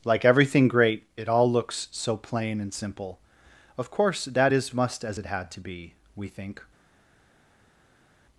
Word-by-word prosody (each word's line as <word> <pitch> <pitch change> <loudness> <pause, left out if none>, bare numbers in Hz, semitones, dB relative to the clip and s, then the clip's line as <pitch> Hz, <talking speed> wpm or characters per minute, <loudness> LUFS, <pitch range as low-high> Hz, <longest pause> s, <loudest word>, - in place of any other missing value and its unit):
Like 115 0 +1
everything 135 +1 +6
great, 115 -2 +3
it 110 0 -9
all 120 +1 +4
looks 120 -1 -2
so 115 - -4
plain 110 0 -5
and 100 -1 -8
simple. 100 -4 -10 0.6
Of 125 -1 -8
course, 205 -5 0
that 135 +1 +2
is 135 -1 0
must 125 0 -2
as 110 -2 -7
it 105 - -10
had 95 -2 -7
to 100 - -14
be, 90 -3 -14 0.2
we 100 - -10
think. 100 0 -15
115 Hz, 155 wpm, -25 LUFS, 100-125 Hz, 0.6 s, everything